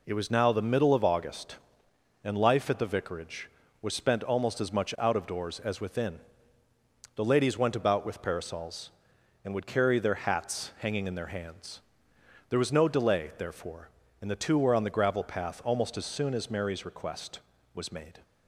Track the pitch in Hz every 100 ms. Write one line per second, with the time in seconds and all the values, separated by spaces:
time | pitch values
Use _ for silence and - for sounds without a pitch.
0 | - 107 98 117 120 110 113 131 147 135
1 | 101 85 76 - - - _ _ _ _
2 | _ _ 104 104 110 139 - 117 107 98
3 | - 85 82 - - _ _ _ 107 -
4 | - 117 104 123 120 - 98 101 95 -
5 | 113 107 85 90 87 - 104 95 98 -
6 | 110 80 - _ _ _ _ _ _ _
7 | - - 110 135 131 110 120 107 101 101
8 | 110 - 101 87 - 87 82 - - _
9 | _ _ _ _ 101 98 - 131 127 123
10 | 107 98 - 87 - - - - 107 107
11 | 95 90 82 95 82 90 - - _ _
12 | _ _ _ - _ 123 120 147 160 139
13 | 117 92 78 - 87 - 87 82 - _
14 | _ _ 104 98 - 156 135 117 104 110
15 | 101 101 - 95 87 - 120 123 107 -
16 | - - 143 123 - 107 101 92 87 -
17 | 87 73 - - _ _ _ 87 85 80
18 | 80 - _ _